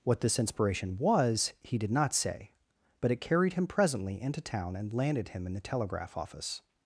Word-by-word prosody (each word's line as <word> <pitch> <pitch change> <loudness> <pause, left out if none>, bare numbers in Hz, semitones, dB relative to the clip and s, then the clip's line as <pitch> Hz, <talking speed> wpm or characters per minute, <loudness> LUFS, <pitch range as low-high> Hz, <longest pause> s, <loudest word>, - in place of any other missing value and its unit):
What 120 -2 +2
this 120 -1 +3
inspiration 100 -4 0
was 125 - +4
he 120 - -3
did 110 -1 -3
not 140 +2 +3
say, - - 0 0.5
but 125 - +3
it 125 - -1
carried 180 +2 +3
him 180 0 0
presently 120 - +1
into 140 +7 -4
town 90 - -5
and 105 +2 -7
landed 140 +5 0
him 90 -1 -8
in 90 - -6
the 100 - -6
telegraph 110 -1 -4
office. - - -6
120 Hz, 195 wpm, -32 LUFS, 100-150 Hz, 0.5 s, was